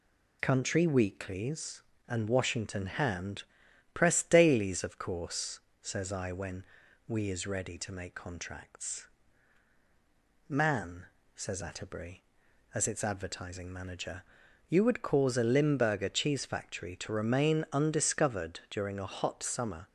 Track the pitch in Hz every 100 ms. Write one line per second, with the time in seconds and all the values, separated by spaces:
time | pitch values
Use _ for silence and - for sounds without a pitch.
0 | _ _ _ _ - 131 127 160 170 135
1 | 101 - - 92 117 156 - - _ _
2 | - 120 107 127 - 123 101 104 95 -
3 | 139 90 95 101 - _ _ _ _ -
4 | 170 - - 170 165 123 98 87 90 -
5 | - 87 82 - - - _ _ - 104
6 | 92 98 92 90 95 92 90 - - _
7 | - 113 101 90 101 95 92 87 - 95
8 | 87 - 90 87 - 78 - - - -
9 | - _ _ _ _ _ _ _ _ _
10 | _ _ _ _ - 143 156 131 87 90
11 | 92 _ _ - - 92 87 - - 85
12 | 85 95 _ _ _ _ _ 117 110 107
13 | 107 95 95 - 90 90 90 92 92 90
14 | - 87 - - - _ _ 165 226 233
15 | - 143 135 123 113 135 151 139 113 101
16 | 98 - 151 139 - - - - 90 90
17 | - 110 110 131 151 156 156 139 156 156
18 | - - 151 107 82 - - - 101 98
19 | 95 - 139 - - - 117 82 -